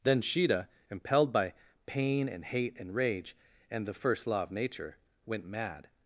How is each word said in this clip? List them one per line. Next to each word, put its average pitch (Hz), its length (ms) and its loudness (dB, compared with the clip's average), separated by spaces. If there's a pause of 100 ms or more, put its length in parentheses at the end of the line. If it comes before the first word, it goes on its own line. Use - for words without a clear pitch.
Then 135 180 6
Sheeta, 117 460 2 (240)
impelled 135 420 2
by 98 220 2 (320)
pain 139 420 0
and 90 160 -8
hate 123 340 -2
and 92 160 -8
rage 113 420 -2 (340)
and 110 160 -4
the 101 80 -6
first - 320 0
law 104 160 0
of 85 80 -6
Nature, 95 460 -6 (300)
went 104 200 -6
mad. 98 440 -8 (160)